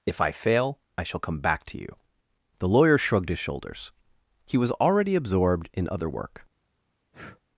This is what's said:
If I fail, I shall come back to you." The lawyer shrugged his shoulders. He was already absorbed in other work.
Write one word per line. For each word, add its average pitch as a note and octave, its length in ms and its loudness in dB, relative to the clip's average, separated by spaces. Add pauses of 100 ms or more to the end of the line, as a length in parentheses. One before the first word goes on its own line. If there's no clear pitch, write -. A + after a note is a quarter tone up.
If - 140 -4
I D#2 120 2
fail, B2 480 0 (180)
I E2+ 60 -6
shall - 160 -6
come D#2+ 200 -6
back D2+ 260 0
to - 120 -14
you." - 120 -12 (680)
The F#2 100 0
lawyer C#3+ 280 6
shrugged F#2+ 320 0
his E2+ 100 -4
shoulders. - 520 -10 (540)
He - 120 -2
was A#2+ 160 2
already G3 420 2
absorbed F#2 580 2
in F#2 140 -2
other F2 200 -4
work. - 360 -10 (1120)